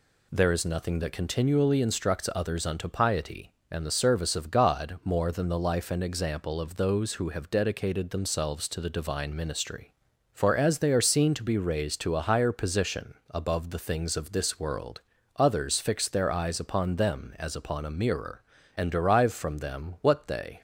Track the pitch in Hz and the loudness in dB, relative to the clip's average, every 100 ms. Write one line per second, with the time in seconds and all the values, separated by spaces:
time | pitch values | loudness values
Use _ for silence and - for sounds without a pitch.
0 | _ _ _ - 92 85 85 80 - 85 | _ _ _ 4 4 4 0 -2 -2 -2
1 | 80 - 85 - 131 143 143 139 117 - | -2 -4 -2 2 2 4 4 4 2 0
2 | 101 92 - - 82 85 85 80 90 - | 0 0 -2 -2 -2 -2 -2 -4 -6 0
3 | 117 95 - - - _ _ 85 78 - | 2 2 -4 -14 -16 _ _ -6 -2 2
4 | 127 117 85 90 78 117 110 71 76 90 | 4 4 0 -4 0 4 4 2 -6 -6
5 | 95 87 82 87 90 85 87 87 - 87 | -2 0 0 -2 -2 0 0 0 -2 -4
6 | 87 87 85 78 - 80 80 92 95 101 | -2 -2 -2 -4 -4 -4 -6 -2 0 2
7 | 110 - 87 80 73 104 107 104 98 95 | -2 -4 -4 -4 -2 0 0 0 -2 -2
8 | 87 95 95 - 78 73 - - 82 82 | -2 -4 -2 -2 -2 -4 -6 -6 -4 -4
9 | 76 71 73 76 82 73 - - - _ | -4 -4 -4 -4 -6 -4 -6 -8 -14 _
10 | _ _ _ - 101 127 151 151 147 127 | _ _ _ 2 4 6 2 2 2 4
11 | - 147 151 151 113 110 87 78 76 - | 4 4 4 2 0 0 2 0 -2 -2
12 | 92 80 76 113 120 - 95 95 90 - | 0 0 2 4 4 0 0 0 0 -4
13 | - - _ 85 82 82 85 85 - 80 | -10 -20 _ -4 -2 -2 -2 -8 -4 -2
14 | 82 - 80 95 - - 78 64 - - | -2 -4 -2 -2 -2 -4 -4 -4 -8 -14
15 | _ _ _ - 139 87 69 - - 107 | _ _ _ 2 2 2 -2 -2 -2 -2
16 | - 98 92 85 85 82 92 98 90 87 | 0 0 2 0 -2 -4 -2 0 0 2
17 | 107 69 60 - 78 71 - 73 76 80 | 0 0 -10 -8 -8 -6 -6 -6 -4 -2
18 | 117 76 50 - _ _ _ - 90 85 | 0 0 -6 -14 _ _ _ -4 0 2
19 | 90 110 123 - 80 76 73 67 80 87 | 6 6 6 2 -4 -4 -6 -6 -8 0
20 | 143 147 - 58 50 85 | 2 2 -2 -6 -6 -12